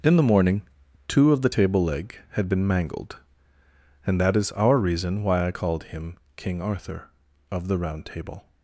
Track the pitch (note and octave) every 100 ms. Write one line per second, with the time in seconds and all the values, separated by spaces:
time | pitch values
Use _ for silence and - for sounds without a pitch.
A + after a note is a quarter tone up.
0 | D#3 F3 C3 G2+ F#2 G2 - _ _ _
1 | - - D3 C#3+ C3 - G2 F#2+ E2+ D2
2 | G2 - - - F#2 F#2+ G2 F#2 E2 -
3 | - - _ _ _ _ _ _ _ _
4 | - F#2 F#2 G#2 G2 G2+ A2 C3+ F#2+ E2+
5 | F2+ G2+ G2+ F2+ F2 - F2 E2 - D#2+
6 | E2 E2+ _ - F#2+ F2+ F#2+ G2 - E2
7 | - _ _ _ _ F#2 F2+ F#2 E2+ D#2
8 | - E2 D#2+ - _ _